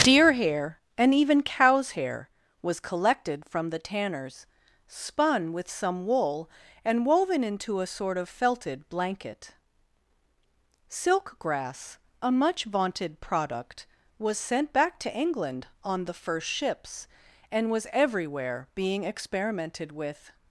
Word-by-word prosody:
Deer 290 +6 +11
hair 160 - -1 0.2
and 250 +3 +7
even 290 0 +6
cow's 265 -1 +6
hair - - -5 0.3
was 175 -1 -2
collected 175 - 0
from 165 -1 -3
the 165 - -4
tanners, 165 -8 -5 0.4
spun 295 - 0
with 180 +1 -6
some 180 -1 -3
wool, 165 - +1 0.3
and 230 +1 +2
woven 335 0 +4
into 205 -2 -3
a 185 - -3
sort 190 0 -4
of 180 -1 -3
felted 245 - -2
blanket. 180 +3 -6 1.4
Silk 385 +3 +1
grass, 135 -5 -5 0.2
a 250 +2 0
much 315 +8 +3
vaunted 185 -6 -2
product, 145 -9 -4 0.3
was 215 -1 -1
sent 270 +6 -1
back 295 +6 +4
to - - -6
England 145 - -2 0.2
on 190 -2 -3
the 175 0 -7
first 165 -2 -4
ships 290 - -3 0.4
and 220 +1 +1
was 225 -1 -1
everywhere 145 - 0
being 195 +1 -2
experimented 190 -6 -4
with. 150 -1 -9
195 Hz, 130 wpm, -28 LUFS, 160-255 Hz, 1.4 s, Deer